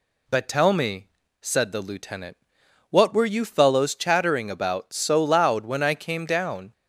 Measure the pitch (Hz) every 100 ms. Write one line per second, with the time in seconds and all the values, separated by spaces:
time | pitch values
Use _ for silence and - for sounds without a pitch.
0 | _ _ _ 127 - 143 175 190 117 95
1 | _ _ _ _ - 135 110 107 95 98
2 | - 98 90 - _ _ _ _ _ 165
3 | 208 202 226 214 220 - 139 131 139 -
4 | 170 170 170 143 107 92 95 92 - -
5 | - 156 151 165 160 110 107 135 147 151
6 | - 165 165 165 180 98 95 _